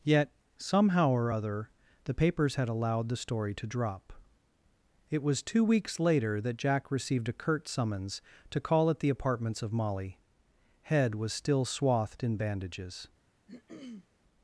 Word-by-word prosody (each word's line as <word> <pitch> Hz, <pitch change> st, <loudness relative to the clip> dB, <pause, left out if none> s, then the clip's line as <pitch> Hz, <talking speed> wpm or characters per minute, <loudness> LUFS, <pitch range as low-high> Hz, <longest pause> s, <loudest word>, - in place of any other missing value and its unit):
Yet, 150 Hz, -1 st, +5 dB, 0.3 s
somehow 185 Hz, -6 st, +5 dB
or 120 Hz, -2 st, +2 dB
other 110 Hz, -1 st, -4 dB, 0.4 s
the 135 Hz, -, -2 dB
papers 155 Hz, -2 st, +2 dB
had 130 Hz, -3 st, 0 dB
allowed 115 Hz, 0 st, -1 dB
the 125 Hz, -, -2 dB
story 110 Hz, -3 st, -3 dB
to 100 Hz, -, -8 dB
drop, 110 Hz, -4 st, -5 dB, 1.0 s
It 155 Hz, -1 st, -1 dB
was 140 Hz, -3 st, +1 dB
two 225 Hz, +9 st, +3 dB
weeks 220 Hz, -6 st, +2 dB
later 140 Hz, -11 st, +3 dB
that 120 Hz, +2 st, -3 dB
Jack 140 Hz, +3 st, 0 dB
received 125 Hz, -2 st, -1 dB
a -, -, 0 dB
curt 155 Hz, +4 st, -2 dB
summons 100 Hz, -6 st, -3 dB, 0.3 s
to -, -, -1 dB
call 160 Hz, 0 st, +4 dB
at 160 Hz, -, -1 dB
the 145 Hz, -, +2 dB
apartments 120 Hz, -5 st, -2 dB
of 115 Hz, -2 st, -5 dB
Molly, 95 Hz, -5 st, -3 dB, 0.6 s
head 135 Hz, -8 st, +2 dB
was 110 Hz, -1 st, -3 dB
still 140 Hz, -4 st, +1 dB
swathed 115 Hz, -6 st, 0 dB
in 115 Hz, -3 st, 0 dB
bandages. 95 Hz, -3 st, -6 dB
120 Hz, 150 wpm, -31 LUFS, 110-145 Hz, 1.0 s, Yet